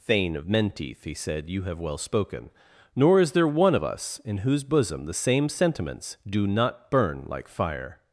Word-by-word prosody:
"Thane 95 Hz, -4 st, +1 dB
of 75 Hz, +3 st, -9 dB
Menteith," 100 Hz, -, -1 dB
he -, -, -8 dB
said, 75 Hz, +1 st, -6 dB
"you 95 Hz, +1 st, -4 dB
have 85 Hz, -3 st, -7 dB
well 75 Hz, -4 st, -5 dB
spoken; -, -, -3 dB, 0.5 s
nor 165 Hz, +9 st, +7 dB
is 175 Hz, -6 st, +4 dB
there 170 Hz, +1 st, +4 dB
one 170 Hz, +5 st, +5 dB
of -, -, +2 dB
us -, -, -5 dB
in 105 Hz, -2 st, -5 dB
whose 135 Hz, +7 st, +1 dB
bosom 135 Hz, -, 0 dB
the 85 Hz, -, -8 dB
same 130 Hz, +9 st, +2 dB
sentiments 140 Hz, -, -2 dB
do 100 Hz, 0 st, -1 dB
not 115 Hz, +5 st, 0 dB
burn 90 Hz, -, +1 dB
like -, -, -9 dB
fire. -, -, -5 dB
105 Hz, 190 wpm, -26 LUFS, -, 0.5 s, nor